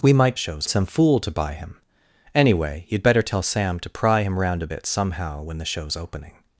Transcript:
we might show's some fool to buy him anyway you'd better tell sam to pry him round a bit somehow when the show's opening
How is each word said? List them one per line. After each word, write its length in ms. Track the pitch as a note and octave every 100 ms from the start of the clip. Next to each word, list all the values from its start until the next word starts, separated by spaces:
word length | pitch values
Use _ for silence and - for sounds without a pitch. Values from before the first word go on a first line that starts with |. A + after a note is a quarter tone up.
we 120 | C3+
might 220 | C#3 C3 B2+
show's 300 | - D#2 -
some 180 | G#2 F#2
fool 340 | - D#3+ C3
to 120 | -
buy 220 | D#2 D2+
him 220 | D2 E2 - _ _ _ _ _
anyway 520 | D3 C3+ F2 D2+ D2+ -
you'd 160 | G#2+
better 180 | A#2+ A#2
tell 200 | - G2
sam 380 | - G#2+ G2 F2
to 100 | -
pry 320 | - A2+ A2
him 180 | G2+ F#2
round 220 | F#2 F2
a 60 | D#2+
bit 200 | D#2+ -
somehow 560 | - G2 E2+ E2+ D2
when 160 | D#2 D#2+
the 80 | D#2+
show's 300 | - D2+ D#2+
opening 380 | E2+ D2+ C#2+ - _